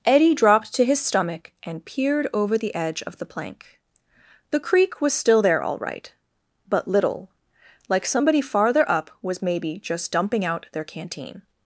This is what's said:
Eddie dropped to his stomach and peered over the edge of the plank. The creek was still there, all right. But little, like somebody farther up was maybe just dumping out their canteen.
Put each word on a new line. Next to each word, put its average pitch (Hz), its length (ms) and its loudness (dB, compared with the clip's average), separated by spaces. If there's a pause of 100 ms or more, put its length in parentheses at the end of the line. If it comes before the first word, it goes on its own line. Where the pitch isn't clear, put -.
Eddie 302 280 6
dropped 220 400 4
to 247 120 2
his 277 140 2
stomach 170 520 -4 (120)
and 165 220 -10
peered 285 480 -2
over 208 240 -2
the 220 160 -4
edge 160 300 -6
of - 140 -12
the 175 80 -8
plank. - 540 -14 (720)
The 294 100 0
creek 370 400 2
was 285 140 0
still 226 280 4
there, 175 200 2
all - 160 -6
right. - 340 -10 (560)
But - 200 -2
little, 185 420 0 (580)
like 190 180 0
somebody 285 360 2
farther 226 480 0
up 160 220 -2 (100)
was 185 200 -6
maybe 175 360 -4
just - 340 -8
dumping 196 320 0
out 165 300 -6
their 156 100 -6
canteen. - 600 -14 (220)